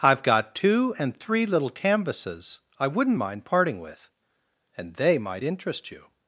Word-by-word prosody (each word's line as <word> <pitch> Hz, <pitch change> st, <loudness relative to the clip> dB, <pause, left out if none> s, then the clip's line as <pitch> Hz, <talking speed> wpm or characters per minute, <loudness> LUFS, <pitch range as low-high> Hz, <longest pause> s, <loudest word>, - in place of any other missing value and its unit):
I've 135 Hz, 0 st, +6 dB
got 110 Hz, 0 st, +3 dB
two 225 Hz, +5 st, +3 dB
and 140 Hz, -5 st, -3 dB
three 225 Hz, +1 st, 0 dB
little 165 Hz, -, +1 dB
canvases 195 Hz, -, -2 dB, 0.2 s
I 135 Hz, -, +2 dB
wouldn't 255 Hz, -, +1 dB
mind 100 Hz, -, -5 dB
parting 180 Hz, -, +2 dB
with, 80 Hz, -2 st, -17 dB, 0.6 s
and 85 Hz, -2 st, -12 dB
they 175 Hz, -, +3 dB
might 95 Hz, -1 st, -7 dB
interest 170 Hz, +6 st, -5 dB
you. -, -, -19 dB
145 Hz, 165 wpm, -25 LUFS, -, 0.6 s, I've